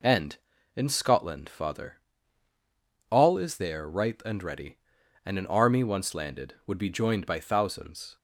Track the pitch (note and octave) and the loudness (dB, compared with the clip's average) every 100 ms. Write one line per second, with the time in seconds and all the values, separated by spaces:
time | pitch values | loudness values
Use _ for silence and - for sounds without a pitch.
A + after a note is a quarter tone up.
0 | B2 A#2 D2 - _ _ _ - C#3 - | 4 2 0 -12 _ _ _ -4 -2 -2
1 | - B2 F2 C#2+ D2+ - D#2 D2 C#2+ - | 4 2 2 -10 -14 -6 -6 -6 -14 -16
2 | _ _ _ _ _ _ _ _ _ _ | _ _ _ _ _ _ _ _ _ _
3 | _ B2 D#3+ F#3 F3 - F2+ D#2 D2+ F2 | _ 6 6 4 -4 -4 -4 -4 -4 0
4 | A2 A2+ A2+ G#2+ F2 C#2+ C#2+ - _ _ | 0 -2 -6 -6 -6 -8 -12 -16 _ _
5 | _ _ - G2 F#2 G2+ A#2+ B2 A#2+ G2 | _ _ -4 -4 0 4 6 4 2 -2
6 | - - D2 C2+ C2 - - F#2+ G2 - | -4 -6 -6 -8 -12 -14 -8 -4 -2 0
7 | A2+ G#2+ F#2 E2 - G#2 G#2 - - E2 | 2 0 -2 -6 0 0 0 -4 -14 -14
8 | - - | -16 -18